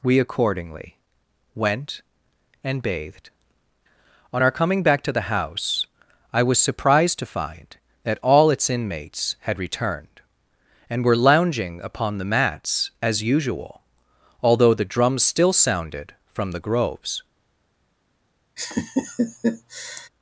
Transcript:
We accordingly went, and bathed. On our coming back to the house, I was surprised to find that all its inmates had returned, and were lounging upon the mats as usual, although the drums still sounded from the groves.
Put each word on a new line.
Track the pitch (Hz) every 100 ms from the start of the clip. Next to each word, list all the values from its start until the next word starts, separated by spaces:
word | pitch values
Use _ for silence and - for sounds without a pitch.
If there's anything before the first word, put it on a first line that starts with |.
We | 127 131
accordingly | 123 - 113 90 85 78 - _ _ _ _ _ _
went, | 107 107 107 143 - _ _ _ _ _ _
and | 135 135
bathed. | 113 85 78 - - _ _ _ _ _ _ _ _ _ _
On | 123
our | 131
coming | - 165 196
back | 165 143
to | -
the | 113 92
house, | 104 78 82 - - - _ _ _ _
I | 117
was | 123 123
surprised | - - 139 143 170 -
to | 123
find | - 76 85 - - _ _
that | 117 110
all | 127 143 156
its | 135 -
inmates | 123 110 80 73 - - -
had | - 104
returned, | 90 - 113 78 78 - _ _ _ _ _ _ _
and | 123
were | 123 117
lounging | 131 151 175 127 90 85
upon | 101 - 110 104
the | 95
mats | 113 127 78 - - - _
as | 120 104
usual, | 107 143 135 80 - - _ _ _ _ _ _
although | 120 117 120
the | 110
drums | 98 120 123 131
still | - - 180
sounded | - 131 92 82 76 73 _ _
from | - 98
the | 87
groves. | 104 117 98 - - - _ _ _ _ _ _ _ _ _ _ _ _ _ - - - - - - - 233 - 233 226 _ - - - - _